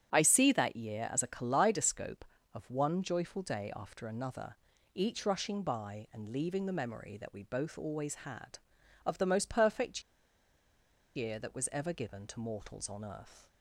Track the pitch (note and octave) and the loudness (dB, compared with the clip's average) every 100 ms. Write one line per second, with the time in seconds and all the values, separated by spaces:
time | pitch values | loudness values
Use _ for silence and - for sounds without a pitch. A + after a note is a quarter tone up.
0 | _ C#3+ - - C#4 C4 B2 A#2 A2+ G#2+ | _ 6 8 8 8 6 2 0 -4 -2
1 | A2+ - B2 - A#2+ C#3 G#3 F#3 - - | 0 -2 -2 -4 2 6 6 4 0 0
2 | F#2+ - - _ _ - - B2 D3 F3 | -8 -8 -16 _ _ -14 -6 2 2 2
3 | F#3 F3 E3+ G3 F#3+ G#2+ G#2 - G#2+ - | 0 0 0 -6 -4 -4 -4 -8 -10 -10
4 | A2+ A2 C3 A2 G#2+ - _ _ _ - | -8 -4 -6 -6 -10 -12 _ _ _ -2
5 | G#3 - G#3 F#3 - G3+ E3+ A#2 G#2 G#2 | -2 0 -2 -2 -2 -2 -2 -2 -4 -8
6 | A2 A#2 G#2 B2+ E3+ F#3+ F#3+ F3+ A#2+ A2+ | -10 -10 -6 -2 0 0 -2 -2 -4 -6
7 | - G#2 - G2+ G2 B2+ D#3 - D#3 D3+ | -10 -10 -10 -10 -4 -2 -2 -4 -4 -4
8 | D3 - C#3+ A#2 - - _ _ _ - | -4 -6 -10 -10 -12 -16 _ _ _ -4
9 | - D#3+ F#3 F#3+ - - G#3+ - - - | -2 2 4 4 2 6 6 4 -4 -4
10 | - _ _ _ _ _ _ _ _ _ | -12 _ _ _ _ _ _ _ _ _
11 | _ - A2+ A2 A#2 - B2+ D3 D#3+ E3+ | _ -6 -4 -4 -6 -4 -4 -2 -4 -4
12 | A2 G2 G#2 - A2+ G#2+ - G#2 - G2+ | -6 -6 -10 -8 -6 -6 -8 -10 -10 -8
13 | G#2+ - - - - _ | -10 -10 -14 -20 -20 _